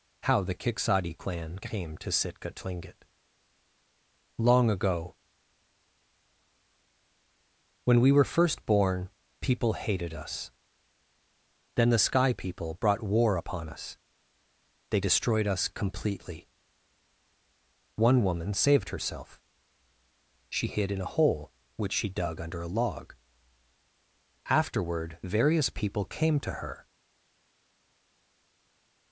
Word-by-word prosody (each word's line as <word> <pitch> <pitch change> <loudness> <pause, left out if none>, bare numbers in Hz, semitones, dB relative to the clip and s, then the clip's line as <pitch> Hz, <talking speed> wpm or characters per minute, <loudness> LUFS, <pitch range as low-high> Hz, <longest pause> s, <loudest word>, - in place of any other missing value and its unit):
HOW 100 - +3
THE 90 0 -3
KIKSADI 95 -6 0
CLAN 85 -1 -6
CAME 90 -7 -6
TO - - -7
SITKA - - -1
Tlingit 90 -2 -9 1.3
Long 120 +1 +5
ago, 90 -4 -1 2.7
when 120 -1 +6
we 130 +3 +7
were 140 0 +7
first 170 +2 +1
born, 95 -3 +2 0.3
people 120 -3 +1
hated 90 -7 -3
us. 75 -1 -7 1.2
Then 120 0 +5
the 115 -1 +4
Sky 130 +4 +4
People 85 -7 -6
brought 105 +4 +1
war 105 -1 +3
upon 80 -1 -5
us. 80 - -10 0.9
They 105 - +2
destroyed 105 +3 +3
us 95 -2 +1
completely. 100 -3 -5 1.5
One 120 +2 +5
woman 95 +1 -1
saved 140 +5 +4
herself; - - -6 1.1
she - - -1
hid 100 -1 -2
in 95 -1 -2
a 90 - -6
hole 145 - +2 0.2
which 100 -3 -3
she 105 - 0
dug 85 -4 -4
under 85 +1 -7
a 85 - -6
log. 115 +6 -3 1.4
Afterward 85 -1 0
various 130 - +3
people 100 -1 -3
came 155 - +1
to - - -5
her. - - -9
100 Hz, 105 wpm, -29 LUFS, 90-115 Hz, 2.7 s, we